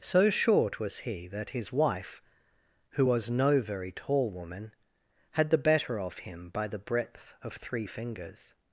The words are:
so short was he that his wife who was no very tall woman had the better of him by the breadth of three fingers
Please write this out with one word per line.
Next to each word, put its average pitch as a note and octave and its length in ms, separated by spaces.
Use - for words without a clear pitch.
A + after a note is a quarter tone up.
so G3 280
short F3+ 500
was G#2+ 200
he F2+ 280
that G#2 240
his A#2+ 200
wife B2 500
who C3+ 140
was A#2+ 260
no C3+ 320
very F#2+ 300
tall C3 400
woman F2+ 420
had D#3 180
the D#3+ 80
better C#3 400
of F#2 200
him F2 300
by G#2+ 200
the G2+ 100
breadth - 640
of A#2 120
three A2+ 300
fingers G2 680